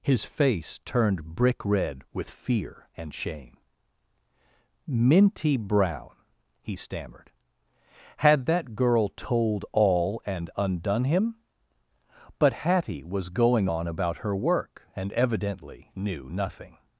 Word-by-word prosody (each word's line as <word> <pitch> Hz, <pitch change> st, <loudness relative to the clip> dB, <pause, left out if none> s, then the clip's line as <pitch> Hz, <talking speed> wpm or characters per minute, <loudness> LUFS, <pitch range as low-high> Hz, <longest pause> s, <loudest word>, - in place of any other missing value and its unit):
His 130 Hz, -7 st, +2 dB
face 125 Hz, -, 0 dB
turned 105 Hz, -9 st, +1 dB
brick 120 Hz, +11 st, 0 dB
red 100 Hz, -10 st, 0 dB
with -, -, -5 dB
fear 115 Hz, -7 st, -4 dB
and 80 Hz, -3 st, -9 dB
shame. 70 Hz, -6 st, -8 dB, 1.3 s
"Minty 150 Hz, -, +5 dB
Brown!" 100 Hz, -, 0 dB, 0.5 s
he -, -, -6 dB
stammered. -, -, -10 dB, 0.9 s
Had 150 Hz, -4 st, +5 dB
that 160 Hz, -9 st, 0 dB
girl 120 Hz, -3 st, +3 dB
told 115 Hz, -3 st, -1 dB
all 100 Hz, 0 st, +3 dB
and 90 Hz, -4 st, -4 dB
undone 100 Hz, +4 st, 0 dB
him? 190 Hz, -, +1 dB, 1.0 s
But -, -, +5 dB
Hattie 170 Hz, -, 0 dB
was 90 Hz, +1 st, -4 dB
going 120 Hz, +1 st, +3 dB
on 85 Hz, -1 st, -2 dB
about 85 Hz, +1 st, -2 dB
her 100 Hz, -3 st, -2 dB
work 95 Hz, -, -1 dB
and 95 Hz, +1 st, -5 dB
evidently 110 Hz, -6 st, -2 dB
knew 90 Hz, -10 st, -5 dB
nothing. -, -, -6 dB
105 Hz, 115 wpm, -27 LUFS, 90-125 Hz, 1.3 s, Minty